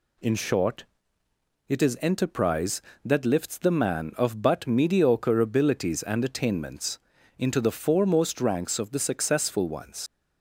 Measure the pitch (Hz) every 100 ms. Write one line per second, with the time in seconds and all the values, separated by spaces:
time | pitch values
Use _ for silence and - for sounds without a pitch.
0 | _ _ 120 110 - 104 92 - - _
1 | _ _ _ _ _ _ _ 135 147 120
2 | 160 185 185 - 92 80 92 - - -
3 | 117 143 123 151 - - 180 170 107 80
4 | 80 - 120 110 127 165 - 117 165 196
5 | 147 117 - 113 113 123 147 131 90 78
6 | - 110 131 - 123 92 71 65 - -
7 | _ _ _ - 127 131 113 - - 170
8 | 196 160 165 - 123 90 87 - 104 139
9 | - 127 - 151 - - 87 76 - -
10 | - _ _ _